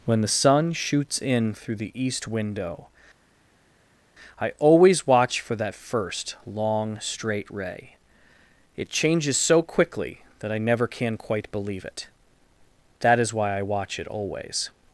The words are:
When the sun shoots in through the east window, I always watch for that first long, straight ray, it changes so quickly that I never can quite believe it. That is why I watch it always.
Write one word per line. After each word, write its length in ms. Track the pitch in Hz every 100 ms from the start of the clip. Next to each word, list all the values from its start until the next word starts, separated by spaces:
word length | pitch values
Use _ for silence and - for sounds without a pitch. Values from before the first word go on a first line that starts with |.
When 160 | - 113
the 60 | 104
sun 460 | - 139 143 170
shoots 460 | 160 - 143 143 -
in 340 | 135 123 110
through 220 | 107 -
the 160 | 107 110
east 340 | 113 131 - -
window, 600 | 110 107 104 87 - - _ - _ _ _ _ _ _ _ _ _ _ - - -
I 100 | 110 -
always 480 | 151 165 185 175 -
watch 340 | 123 123 -
for 140 | -
that 220 | 110 104 -
first 580 | - 120 90 - - - -
long, 500 | 104 107 107 110 107
straight 460 | - - 113 104 -
ray, 400 | 101 90 - - _ _ _ _ _ _ _ _ -
it 120 | -
changes 480 | - 156 165 147 127
so 240 | - 165
quickly 600 | 160 - 170 107 85 - - _
that 100 | 107
I 80 | 107
never 280 | 113 117 120
can 300 | - 117 110
quite 340 | - 110 -
believe 320 | 104 101 95
it. 220 | - - - _ _ _ _ _ - _ _ _
That 160 | 117 120
is 160 | 110
why 220 | 110 104 98
I 60 |
watch 360 | 98 101 95 -
it 80 | 85
always. 640 | 107 98 - - - - _ _